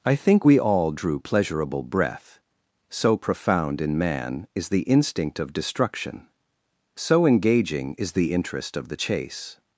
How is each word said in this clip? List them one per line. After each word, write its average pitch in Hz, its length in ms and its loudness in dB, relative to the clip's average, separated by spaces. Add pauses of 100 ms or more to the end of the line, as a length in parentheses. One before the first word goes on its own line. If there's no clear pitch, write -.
I 131 120 2
think 196 320 4
we 143 120 10
all 95 360 2
drew 78 260 -2
pleasurable 78 640 -2
breath; 64 560 -4 (500)
so 113 280 0
profound 82 640 -2
in 76 180 0
man 67 560 -4
is 87 140 -6
the 98 140 0
instinct 113 580 0
of 71 120 -8
destruction, - 720 -6 (720)
so 165 320 2
engaging 98 720 2
is 95 160 -6
the 85 180 2
interest 82 460 -4
of 64 120 -8
the 73 80 -8
chase. - 640 -8 (180)